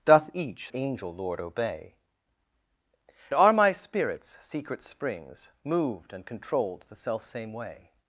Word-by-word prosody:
Doth 155 0 +9
each 160 - -6
angel 130 -8 -4
lord 90 -1 -5
obey? 85 +7 -5 1.4
Are 205 +4 +9
my 210 -2 +8
spirit's 445 - -4
secret - - -6
springs - - -7
Moved 140 - -2
and 95 -1 -13
controlled - - -3
the - - -18
selfsame 110 0 -6
way? 115 +1 -11
130 Hz, 120 wpm, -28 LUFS, 105-180 Hz, 1.4 s, Doth